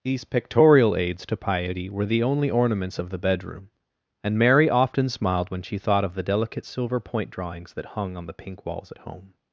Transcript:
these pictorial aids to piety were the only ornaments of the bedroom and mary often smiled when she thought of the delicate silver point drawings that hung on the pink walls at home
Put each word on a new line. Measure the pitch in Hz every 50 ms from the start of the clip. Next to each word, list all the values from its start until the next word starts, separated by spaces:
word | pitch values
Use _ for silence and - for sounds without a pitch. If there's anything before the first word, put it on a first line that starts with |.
| _
these | 131 135 123 -
pictorial | _ - 123 - _ - - 156 156 151 135 120 107 92
aids | 87 90 87 87 - -
to | - 110
piety | - - - 95 87 87 90 90 92 90 95
were | 101 98 104
the | 101 113 117 117
only | 131 143 143 143 139
ornaments | 92 120 123 120 110 101 92 92 -
of | - 90 90
the | 95 90
bedroom | 95 95 95 90 92 90 85 95 98 - _ _ _ _ _ _ _ _ _ _ -
and | 104 107
mary | 110 117 123 131 147 156 -
often | 117 123 131 127 - 135 131 131
smiled | - - 107 92 92 90 90 -
when | 92 92
she | 90 - 101
thought | 98 - 107 101 101 98
of | 92 87
the | 95 90
delicate | 98 98 107 113 - - - -
silver | - - 131 123 113 123 120
point | - - - 110 - -
drawings | - - 90 87 85 87 85 - _
that | - 78
hung | - - 107 101 92 90
on | 87 85
the | 82 -
pink | - - 98 95 - _
walls | 85 85 90 92 -
at | - -
home | - 85 85 90 95 95 _ _ _ _